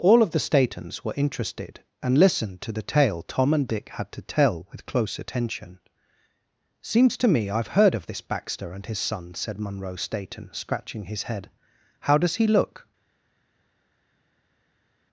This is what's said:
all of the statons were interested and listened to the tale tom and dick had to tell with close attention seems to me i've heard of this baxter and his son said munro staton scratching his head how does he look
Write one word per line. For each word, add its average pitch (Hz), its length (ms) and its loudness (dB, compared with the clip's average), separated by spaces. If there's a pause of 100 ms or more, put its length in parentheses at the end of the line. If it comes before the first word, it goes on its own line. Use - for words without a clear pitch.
all 220 220 8
of 185 80 0
the 160 80 0
statons - 640 0
were 113 100 -2
interested - 680 -4 (200)
and 127 160 2
listened 110 440 2
to - 100 -8
the 107 100 -4
tale 104 400 2
tom 135 320 2
and 147 140 0
dick 107 220 -4
had - 240 -8
to 104 100 -12
tell 98 480 2
with - 160 -16
close 117 320 -2
attention 110 580 -6 (1040)
seems - 360 4
to - 100 2
me 113 240 2
i've 113 260 -2
heard 202 160 6
of 101 140 -4
this - 120 -8
baxter - 520 -6
and 98 120 -10
his 110 140 -4
son 87 380 -6
said 101 240 -6
munro 98 360 -6
staton 98 580 -8
scratching - 540 -6
his 104 160 -6
head 101 260 -6 (500)
how 147 180 4
does 165 200 0
he 220 100 2
look - 400 0 (2250)